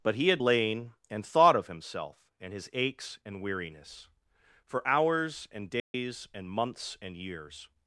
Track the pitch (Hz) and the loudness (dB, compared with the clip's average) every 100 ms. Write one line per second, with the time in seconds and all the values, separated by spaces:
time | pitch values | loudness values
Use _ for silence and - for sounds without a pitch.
0 | 110 110 175 175 123 120 110 110 120 - | 0 2 2 4 6 6 4 -2 -8 -16
1 | _ 107 - 160 170 127 92 82 - 90 | _ -8 0 8 8 8 0 -12 -10 -8
2 | 73 - _ _ 92 98 - 127 131 135 | -8 -12 _ _ -10 -10 -6 -2 -2 -4
3 | - - 107 98 98 95 85 78 71 - | -14 -14 -12 -8 -4 -4 -6 -12 -20 -20
4 | - _ _ _ _ _ _ 127 131 143 | -20 _ _ _ _ _ _ -4 2 4
5 | 160 165 160 147 - 107 98 120 - 123 | 4 2 -2 -8 -12 -12 -4 -4 -4 -6
6 | 123 117 - 104 92 104 120 113 - - | -6 -10 -14 -12 -6 -2 -2 -4 -12 -12
7 | 95 87 92 85 76 - - _ | -14 -12 -10 -10 -12 -18 -20 _